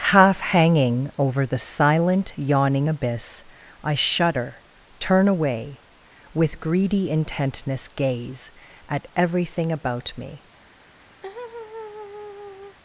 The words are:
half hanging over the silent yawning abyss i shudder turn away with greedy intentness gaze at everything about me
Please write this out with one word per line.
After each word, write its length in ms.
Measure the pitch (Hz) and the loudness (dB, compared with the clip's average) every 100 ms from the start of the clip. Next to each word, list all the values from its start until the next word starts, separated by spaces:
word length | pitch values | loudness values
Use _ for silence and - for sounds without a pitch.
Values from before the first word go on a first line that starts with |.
half 360 | - 196 190 185 | 6 8 6 4
hanging 720 | - 175 165 160 127 120 139 - | 2 4 6 4 2 0 -4 -2
over 280 | 135 131 | 0 0
the 140 | 131 123 | -2 0
silent 720 | - - 147 160 170 190 190 | 0 4 4 4 2 0 -2
yawning 540 | - 139 139 139 139 147 | -4 0 2 4 2 0
abyss 560 | 151 123 117 - - - - - - | -2 -4 -4 -6 -8 -12 -20 -20 -8
i 100 | - | -4
shudder 720 | 147 - - 170 139 123 - - - - - | 0 0 2 0 0 -6 -10 -20 -20 -20 -12
turn 300 | - 190 202 | 2 4 4
away 540 | 185 151 117 143 139 - - - - - | 2 0 -2 -8 -14 -20 -20 -20 -20 -8
with 260 | 151 160 - | 0 0 0
greedy 500 | 160 180 196 196 185 | -2 0 2 0 0
intentness 760 | 156 151 - 139 - - 131 - | -2 -2 -2 -2 -2 -6 -4 -6
gaze 640 | - 135 120 120 127 - - - - - | -2 -2 -2 -8 -10 -12 -14 -20 -20 -8
at 160 | 143 - | -8 -4
everything 560 | - 175 180 175 - 165 | 0 0 0 -2 -2 -2
about 440 | 156 127 120 - - | -2 -4 -4 -8 -10
me 300 | 107 147 - - - - - - - - 381 427 480 466 440 440 427 415 415 415 415 403 403 392 403 - | -12 -14 -20 -20 -20 -20 -20 -20 -20 -18 -14 -12 -14 -14 -14 -14 -14 -14 -16 -16 -16 -16 -18 -18 -20 -20